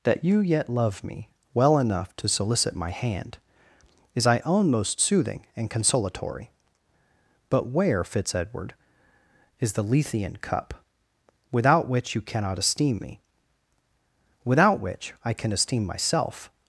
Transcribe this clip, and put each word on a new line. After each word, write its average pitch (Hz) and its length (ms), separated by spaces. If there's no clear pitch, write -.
'That - 200
you 196 160
yet 165 300
love 117 340
me - 260
well 143 240
enough 101 380
to - 120
solicit - 480
my 87 140
hand, - 480
is 117 120
I 120 180
own 180 260
most 110 280
soothing 143 460
and 113 140
consolatory: - 800
but 135 180
where, 135 360
Fitz - 300
Edward, 87 400
is 113 140
the 110 100
Lethean 104 560
cup, - 340
without 135 360
which 127 260
you 110 80
cannot 98 360
esteem 127 400
me? - 220
without 165 360
which, - 340
I 117 100
can 113 180
esteem 107 340
myself? - 640